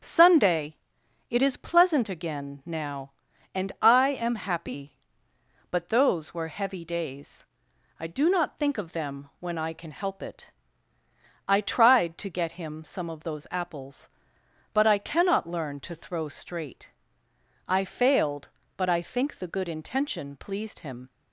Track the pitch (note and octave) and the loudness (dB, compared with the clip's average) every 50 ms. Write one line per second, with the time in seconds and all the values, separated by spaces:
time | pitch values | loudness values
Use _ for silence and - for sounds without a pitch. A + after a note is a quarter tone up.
0 | - - - - E4+ F4+ F4+ D4 A3+ F#3 E3 D#3+ D3 D#3 - _ _ _ _ _ | -12 -2 6 6 8 8 8 6 6 4 2 0 -2 -6 -12 _ _ _ _ _
1 | _ _ _ _ _ _ B3 A#3+ C4+ C#4 C4 - - - - E4+ F4+ F4+ E4 C#4 | _ _ _ _ _ _ 0 2 2 2 0 -4 -10 2 6 6 6 6 4 0
2 | A3 - F#3 D#3+ - D#3+ D3+ C#3+ C#3+ C#3+ C#3 C#3 _ F3 E3 D#3+ D3+ D3 C#3+ C#3 | 0 0 -4 -4 -4 -4 -4 -4 -6 -6 -10 -10 _ -6 -4 -4 -4 -4 -6 -6
3 | C3+ C3+ _ _ _ _ _ _ _ _ _ F#3 F#3+ G3 - _ - A3+ A#3+ B3+ | -8 -10 _ _ _ _ _ _ _ _ _ -4 -4 -4 -4 _ 6 6 6 6
4 | C4 C#4 C#4 - A#3 A#3+ A#3+ G#3+ - G#3 F3+ E3 _ B3+ B3 C#3+ C#3 D3 _ _ | 4 2 0 -2 -2 -2 -2 -4 -2 -4 -4 -2 _ -6 -8 -8 -10 -14 _ _
5 | _ _ _ _ _ _ _ _ _ _ _ _ _ _ - F3 - _ G#3+ A#3+ | _ _ _ _ _ _ _ _ _ _ _ _ _ _ -4 -4 -2 _ 2 4
6 | C#4+ C4+ F#3+ E3 D3+ - - E3+ D#3+ D#3+ - - G3+ F#3+ G3 F3 E3+ D#3+ E3+ E3+ | 4 4 2 0 -4 -6 -6 -6 -6 -6 -4 -4 -6 -4 -4 -8 -6 -4 -4 -4
7 | E3 C3+ C3+ C#3 C#3 - - - - _ _ _ _ _ _ _ _ _ _ _ | -4 -4 -6 -10 -14 -16 -18 -20 -20 _ _ _ _ _ _ _ _ _ _ _
8 | D#3+ E3 E3+ B3 C#4+ E4+ G4 F#4 D4+ - _ _ G3+ F#3+ F#3 - F3 E3 - E3+ | -10 -6 0 2 2 4 4 2 0 -2 _ _ -2 -2 0 -2 -6 -4 -4 -4
9 | D3+ C#3+ C#3 C#3 C#3+ - _ _ F3+ F3 E3+ E3 D#3 D#3+ D#3+ - - D#3 C#3+ - | -4 -4 -6 -8 -12 -14 _ _ -8 -6 -4 -4 -4 -4 -6 -8 -12 -14 -10 -6
10 | - G3 F#3+ _ C#3+ A2+ - - - - _ _ _ _ _ _ _ _ _ _ | -6 -6 -6 _ -10 -10 -10 -12 -18 -20 _ _ _ _ _ _ _ _ _ _
11 | _ _ _ _ _ _ _ _ _ - G3 G#3 G#3 - - - A3+ A#3+ C4 A#3 | _ _ _ _ _ _ _ _ _ 2 2 2 2 -2 4 6 8 8 8 6
12 | F3 E3 E3 - - G3 - F#3 E3+ E3 - - E3+ D#3 D3+ D#3 D#3 - - G3 | 4 0 -4 -8 -10 -6 -2 -2 -2 -2 -4 -6 -8 -6 -6 -8 -12 -10 -8 -8
13 | E3+ E3+ E3 D#3 - E3+ D3+ D3 - - - F3+ F3 _ - C#3+ C3 C#3 C#3 - | -6 -6 -8 -6 -6 -6 -6 -6 -8 -6 -6 -6 -6 _ -8 -10 -10 -12 -14 -16
14 | - _ _ _ _ _ _ _ _ _ _ _ _ _ _ G#3+ G#3+ A3 G#3 G3+ | -20 _ _ _ _ _ _ _ _ _ _ _ _ _ _ 2 4 4 4 2
15 | - - - D#4+ F4+ F#4+ C#4 F#3 - E3+ F3 E3+ D#3+ D3 C#3+ C#3 - - E3+ - | 0 0 2 2 4 4 4 2 0 -2 -4 -4 -4 -4 -6 -8 -8 -10 -10 -10
16 | - - F3+ E3 D#3+ D3 - - - - F3+ E3+ D#3+ C#3 - _ - - _ _ | -8 -6 -4 -4 -4 -4 -8 -12 -12 -8 -6 -6 -6 -8 -10 _ -18 -20 _ _
17 | _ _ _ _ _ _ _ _ _ _ _ _ _ - F#3 F#3+ G3 - - - | _ _ _ _ _ _ _ _ _ _ _ _ _ -2 0 0 0 -2 -2 2
18 | B3 C4+ C#4+ A3+ E3 D3 C#3+ D3 - _ _ _ _ _ _ - F#3 F3+ F3 F3 | 2 4 4 4 2 2 -2 -6 -10 _ _ _ _ _ _ -2 0 2 2 0
19 | E3+ - - B3 C4+ D4 - - F#3+ E3 - G3 F#3+ F3 D#3+ D#3 D#3+ - - C4 | 0 -2 -2 -2 -2 -2 -2 -6 -8 -6 -4 -4 -4 -4 -6 -6 -8 -4 -2 -2
20 | C#4+ - - F3+ C#3+ C#3+ C#3+ _ - - G3 G3+ G#3+ G#3+ - - - D3 B2 B2 | -2 -2 -4 -8 -8 -10 -12 _ -8 -6 -6 -6 -6 -8 -10 -10 -8 -8 -8 -8
21 | B2+ - _ _ _ _ | -12 -16 _ _ _ _